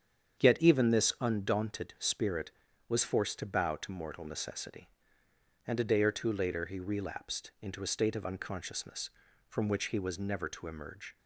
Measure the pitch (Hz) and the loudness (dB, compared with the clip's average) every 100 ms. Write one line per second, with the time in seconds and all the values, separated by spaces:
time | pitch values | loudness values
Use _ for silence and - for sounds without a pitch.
0 | _ _ _ _ 127 117 165 131 120 113 | _ _ _ _ 6 8 6 8 6 6
1 | - - 120 110 98 107 110 - 104 - | 4 0 0 0 0 0 0 -6 -10 -4
2 | - - 107 85 - _ _ _ _ 117 | -4 0 0 -2 -6 _ _ _ _ 0
3 | - 117 104 - 104 98 85 76 - 92 | 2 2 2 -4 -2 0 0 -2 -6 -6
4 | 80 76 78 76 - - - 50 - _ | -6 -8 -8 -6 -8 -8 -12 -14 -20 _
5 | _ _ _ _ _ _ - 117 110 107 | _ _ _ _ _ _ -4 -2 2 4
6 | 104 - 113 101 92 85 85 95 92 101 | 4 2 -2 0 0 -2 -4 -6 -2 -2
7 | 92 - - - - _ 104 92 95 - | -4 -8 -8 -10 -10 _ -10 -6 -6 0
8 | 110 107 92 92 - 92 - - - - | 0 0 -6 -6 -6 -8 -6 -10 -10 -10
9 | - _ _ _ _ - 104 101 - 107 | -12 _ _ _ _ -2 0 0 0 -2
10 | 92 87 101 101 78 - 82 80 76 87 | -2 -4 -4 -2 -4 -6 -10 -10 -12 -12
11 | - _ | -18 _